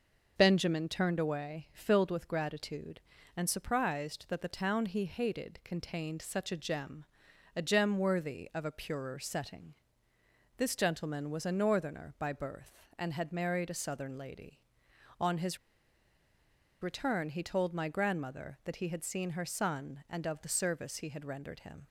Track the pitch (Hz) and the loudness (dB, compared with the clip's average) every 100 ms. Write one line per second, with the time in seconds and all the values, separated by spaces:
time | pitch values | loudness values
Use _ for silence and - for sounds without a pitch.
0 | _ _ _ - 190 185 180 160 160 - | _ _ _ 8 10 10 6 2 -2 2
1 | 180 170 156 147 147 160 - - - 208 | 2 4 2 0 -4 -10 -12 -8 6 6
2 | 185 175 - 165 151 151 - 151 156 160 | 8 2 0 0 0 -4 -6 -8 -8 -14
3 | _ - - - 175 185 - 240 226 143 | _ -20 -10 -2 0 0 0 2 2 0
4 | 151 - - 170 175 - 190 220 220 202 | -4 -8 -6 -4 -4 -2 0 2 0 0
5 | 190 - 240 160 - - - 175 - 170 | -2 0 -2 -2 -8 -14 -6 -6 -4 -6
6 | 156 160 - 196 - 170 151 151 139 151 | -4 -6 -4 -4 -2 -4 -2 -2 -4 -12
7 | - _ - - - 180 156 208 208 196 | -18 _ -20 -20 -8 -4 4 6 6 4
8 | 190 185 151 117 87 165 151 - - 147 | 4 2 0 -8 -6 -4 -4 -6 -4 -4
9 | 131 135 - 165 120 - 165 147 _ _ | -4 -6 -4 -4 -4 -12 -16 -20 _ _
10 | _ _ _ _ _ - 254 - 180 160 | _ _ _ _ _ -2 -2 4 2 2
11 | 156 147 147 156 185 185 208 208 156 - | -4 -2 -2 -2 -2 2 4 4 2 -8
12 | - - 147 143 135 - - - - - | -14 -4 -4 -2 -6 -8 -16 -20 -20 -4
13 | 170 151 165 175 175 180 175 170 - 139 | -4 -2 -2 0 0 0 0 -4 -4 -4
14 | 135 131 135 - - - _ _ _ _ | -4 -6 -10 -12 -14 -18 _ _ _ _
15 | - - 180 175 180 - _ _ _ _ | -20 -2 0 2 0 -4 _ _ _ _
16 | _ _ _ _ _ _ _ _ 180 - | _ _ _ _ _ _ _ _ -8 -2
17 | 269 208 156 151 170 190 180 170 156 170 | 0 0 0 -4 0 2 2 0 -2 2
18 | 202 175 131 147 - 143 - - 180 165 | 2 2 -2 -6 -12 -8 -8 -4 -4 -4
19 | - 185 180 165 170 - 190 143 147 143 | -4 -2 -2 -2 -4 0 0 0 -6 -12
20 | - 175 160 151 151 - 180 165 139 - | -8 -4 -4 -4 -2 0 0 0 -6 -6
21 | 160 147 143 139 143 - - - 139 | -8 -8 -8 -8 -8 -12 -12 -14 -16